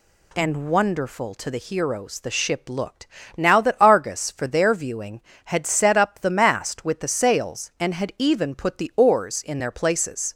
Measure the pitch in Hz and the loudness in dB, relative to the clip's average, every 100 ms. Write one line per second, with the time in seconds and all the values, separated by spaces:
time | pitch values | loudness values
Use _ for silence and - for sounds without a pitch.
0 | _ _ _ - 160 143 147 170 208 160 | _ _ _ -4 -2 -4 0 0 0 -2
1 | 131 - 117 98 - 127 - 190 156 107 | -6 -8 -10 -8 -8 -8 -8 -4 -4 -4
2 | 98 - 123 - - 147 - 127 127 _ | -8 -12 -6 -4 -2 -4 -6 -8 -8 _
3 | - - - - 170 202 233 - 214 202 | -20 -20 -16 0 4 4 4 6 8 8
4 | 123 90 - - 135 151 196 208 139 113 | 2 -8 -8 -6 -2 2 2 0 -4 -8
5 | 104 110 _ - - 170 156 - 208 208 | -10 -14 _ -20 -6 -4 -2 2 4 4
6 | 202 - 185 185 220 113 - - 160 156 | 2 0 -2 2 2 2 -6 -6 -4 -4
7 | 135 - 247 180 101 - - _ 180 175 | -4 0 2 2 -2 -10 -14 _ -4 -2
8 | 196 - 277 269 143 135 - - 170 - | -6 -2 0 0 -2 -2 -6 -4 -4 4
9 | 254 131 95 - - 139 123 - 165 170 | 4 4 -2 -8 -6 -6 -6 -2 -2 0
10 | - - - | -4 -6 -8